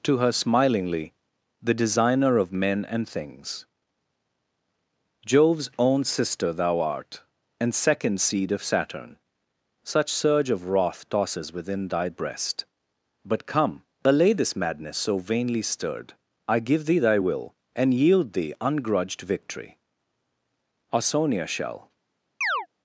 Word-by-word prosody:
To 145 -3 +3
her 125 0 +3
smilingly 110 -11 +1 0.5
the 115 0 +1
designer 120 +3 +3
of 95 - -1
men 100 +1 -1
and 115 -1 -4
things: 75 - -9 1.6
'Jove's 150 +2 +5
own 130 +3 +3
sister 85 - 0
thou 85 0 0
art, 80 - -4 0.4
and 120 0 0
second 130 -7 +1
seed 95 0 +1
of 100 - -2
Saturn, - - -3 0.6
such 150 -1 0
surge 150 -3 +2
of 90 -6 -1
wrath 95 -2 -1
tosses 90 -6 -2
within 95 +2 -6
thy 90 0 -1
breast! 85 - -4 0.6
But - - -3
come, - - 0 0.2
allay 150 +10 +6
this - - -1
madness 80 -4 -5
so 100 -3 0
vainly 115 +4 -1
stirred. - - -5 0.3
I 110 +2 +3
give 150 +6 0
thee 170 +2 +4
thy 110 -9 +4
will, 95 -2 -2 0.2
and 130 +1 +3
yield 155 - +4
thee 75 -3 -3
ungrudged 110 -10 -1
victory. - - -7 1.1
Ausonia 150 +7 +1
shall - - -6
115 Hz, 125 wpm, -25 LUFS, 95-135 Hz, 1.6 s, allay